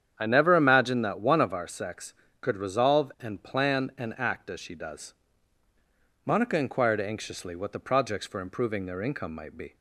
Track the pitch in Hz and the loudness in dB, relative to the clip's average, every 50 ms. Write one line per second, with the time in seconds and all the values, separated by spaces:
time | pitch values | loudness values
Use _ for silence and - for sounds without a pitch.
0 | _ _ _ - 110 110 120 139 151 175 180 170 147 131 131 131 120 123 127 120 | _ _ _ -6 -2 4 4 6 8 8 6 8 8 8 8 6 6 4 0 0
1 | 113 101 92 95 101 127 156 165 127 95 95 90 85 - - - 104 90 85 - | 0 -2 -4 -2 2 2 4 4 4 2 0 -6 -8 -10 -8 -8 -8 -8 -8 -12
2 | - - _ _ _ _ _ _ - - 107 95 98 98 90 113 123 139 143 151 | -16 -18 _ _ _ _ _ _ -4 -4 -2 -2 -4 -2 0 2 4 6 4 4
3 | 143 131 - _ - 113 104 90 - - - 131 139 139 139 135 131 131 - - | 2 0 -8 _ -10 -10 -10 -10 -12 -4 -2 0 2 2 2 0 -2 -4 -6 -8
4 | 123 113 104 - 127 113 95 - _ - 90 - - - 87 78 85 78 76 - | -8 -8 -6 -4 -2 -2 -2 -4 _ -12 -10 -10 -10 -14 -12 -10 -10 -10 -10 -12
5 | - - _ _ _ _ _ _ _ _ _ _ _ _ _ _ _ _ _ _ | -16 -18 _ _ _ _ _ _ _ _ _ _ _ _ _ _ _ _ _ _
6 | _ _ _ _ _ 139 151 208 240 233 - 160 135 117 - - 123 117 107 104 | _ _ _ _ _ 0 2 2 2 2 0 0 0 0 0 2 2 4 2 2
7 | 98 101 110 101 - - 87 - - 92 85 87 98 101 - 113 _ - 127 135 | -2 -4 -6 -8 -8 -10 -12 -12 -10 -10 -8 -6 -8 -6 -6 -10 _ 2 2 2
8 | 131 113 104 95 - - - 101 92 92 - - 123 113 107 101 92 90 90 - | 2 0 -6 -6 -6 -8 -8 -8 -8 -8 -4 -4 -2 -2 -2 -4 -6 -6 -6 -4
9 | 104 135 143 - 95 82 80 78 78 73 80 82 85 71 _ _ | -4 -4 -4 -6 -8 -8 -8 -10 -12 -14 -14 -14 -14 -14 _ _